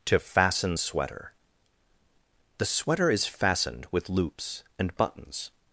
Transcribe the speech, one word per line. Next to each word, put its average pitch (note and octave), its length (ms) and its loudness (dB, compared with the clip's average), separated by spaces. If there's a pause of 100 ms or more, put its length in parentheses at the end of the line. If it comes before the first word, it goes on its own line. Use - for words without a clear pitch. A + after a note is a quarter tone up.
To F#2+ 140 4
Fasten F#2 600 2
Sweater - 560 -6 (1200)
The A2+ 80 -2
sweater E3+ 460 2
is G#2 140 2
fastened D#2 640 0
with F2+ 180 -2
loops - 540 -2 (160)
and F#2+ 180 -2
buttons. - 540 -4 (220)